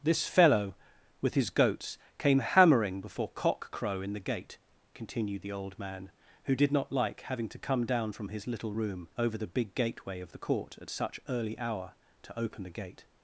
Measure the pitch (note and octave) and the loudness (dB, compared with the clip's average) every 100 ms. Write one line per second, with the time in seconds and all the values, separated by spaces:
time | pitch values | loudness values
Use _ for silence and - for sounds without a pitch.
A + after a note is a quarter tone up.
0 | D3 E3 - - E3 A2 G2+ - - _ | 2 0 2 8 8 8 2 -8 -20 _
1 | _ _ C3 C3 A#2 - A#2+ A2 - - | _ _ 0 2 0 2 2 2 -10 -14
2 | - - C#3+ C3+ A#2 F#3+ F3+ B2+ G#2 F#2+ | -20 -2 2 4 6 8 8 8 4 -4
3 | G2+ - A2 - E3 - - - A2 F#2+ | -8 -6 -6 0 -2 -2 -10 -6 -4 -2
4 | G2 G#2 G2 G#2 - - _ _ _ - | -2 -4 -4 -4 -6 -20 _ _ _ -14
5 | A2+ B2 G#2 G2 G2+ G2+ G2 G2 G2 F#2+ | -6 -2 -2 -4 -6 -6 -8 -8 -8 -8
6 | F#2+ _ _ - - C3+ C#3+ C#3+ C3+ C3+ | -12 _ _ -10 -2 2 4 2 0 0
7 | G#2+ - - B2 A2 - - B2+ A#2 B2 | 0 -4 -8 -4 -4 -6 -2 0 2 0
8 | A2 - G2+ G#2 B2+ A2+ A2+ A2 G#2+ F#2 | -2 -6 -8 -6 -6 -6 -4 -2 -2 -4
9 | E2 - A#2 G#2+ G2+ C3 A2 - A#2 - | -8 -2 -2 -2 -4 -4 -4 -2 -2 -2
10 | - F#2 F2 - - A#2+ - - - - | -10 -8 -10 -10 -2 -2 -2 -14 -12 -6
11 | A#2+ - - B2 A2+ A2 A#2 G#2 F#2 - | -6 -6 -6 -4 -4 -6 -6 -6 -8 -16
12 | _ _ - - A#2 - F2+ F2 F#2+ - | _ _ -12 -6 -6 -6 -10 -8 -10 -12
13 | - _ | -20 _